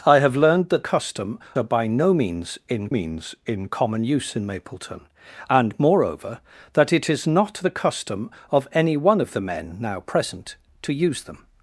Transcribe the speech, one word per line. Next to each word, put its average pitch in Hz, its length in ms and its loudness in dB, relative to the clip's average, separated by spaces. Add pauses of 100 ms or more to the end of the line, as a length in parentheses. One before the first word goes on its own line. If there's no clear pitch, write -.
I 147 140 8
have 135 160 2
learned 160 340 4
that 165 160 0
custom - 600 -4 (160)
are 123 80 0
by 117 240 0
no 151 260 2
means 87 440 -2 (100)
in 107 220 -4
means 80 460 -6 (100)
in 95 240 -6
common 110 360 -2
use 135 320 -2
in 104 80 -2
Mapleton, - 560 -10 (480)
and, 120 300 4
moreover, 120 600 2 (340)
that 151 180 4
it 165 160 2
is 151 180 -2
not 170 280 2
the 180 160 -2
custom - 600 -4 (200)
of 135 220 2
any 160 240 2
one 180 240 4
of 127 120 -2
the 110 80 -4
men 85 400 -6
now 101 220 -6
present - 560 -4 (240)
to 151 100 -4
use 147 320 -2
them. - 220 -16 (160)